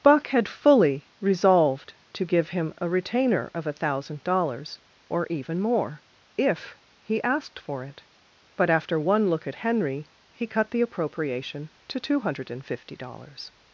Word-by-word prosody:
Buck 295 +1 +8
had 240 -5 +3
fully 200 - +5
resolved 180 -8 +4 0.2
to 190 - -3
give 170 -2 +2
him 165 -3 -3
a 175 -1 -2
retainer 210 +5 +1
of 165 -2 -6
a 150 - -2
thousand 150 0 -4
dollars, 165 -7 -1 0.3
or 170 0 -1
even 165 +1 -4
more, 210 -8 0 0.4
if - - 0 0.3
he 220 0 -1
asked 260 +4 -1
for 140 -3 -7
it, 140 +2 -15 0.5
but 180 -3 +3
after 160 0 +2
one 200 +5 +3
look 165 -2 -1
at 135 +6 -8
Henry 155 -11 -1 0.2
he 235 - -6
cut 220 0 0
the 235 0 0
appropriation 150 - -3 0.2
to 260 - -4
two 285 +3 0
hundred 135 - -4
and 125 +3 -9
fifty - - -9
dollars. - - -13
170 Hz, 160 wpm, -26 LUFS, 150-220 Hz, 0.5 s, Buck